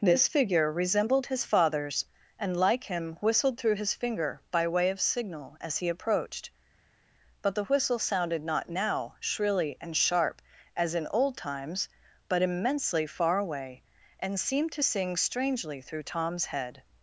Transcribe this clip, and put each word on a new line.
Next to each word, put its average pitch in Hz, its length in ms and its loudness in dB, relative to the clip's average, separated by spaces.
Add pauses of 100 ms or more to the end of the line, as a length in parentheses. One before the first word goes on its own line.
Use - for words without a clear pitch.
This 175 240 6
figure 180 440 2
resembled 208 560 2
his 262 180 -2
father's, 151 600 2 (320)
and 185 180 -2
like 202 280 2
him, 165 320 -4
whistled 226 420 2
through 214 160 2
his 202 180 -4
finger 185 560 -2
by 170 180 2
way 175 220 2
of 196 100 -4
signal 165 640 -4
as 156 160 -6
he 175 120 -2
approached; 175 600 -2 (920)
but 196 140 0
the 208 80 0
whistle 254 340 2
sounded 170 460 0
not 160 260 0
now 170 500 -2
shrilly 196 600 0
and 160 160 -6
sharp, - 460 2 (340)
as 170 160 0
in 165 140 0
old 262 280 2
times, 143 540 -6 (380)
but 180 160 2
immensely 180 640 0
far 175 320 2
away, 139 420 -6 (380)
and 190 200 -2
seemed 302 340 0
to 285 100 -2
sing 180 340 0
strangely 240 640 -2
through 156 240 -8
Tom's 170 400 -2
head. 131 380 -6 (220)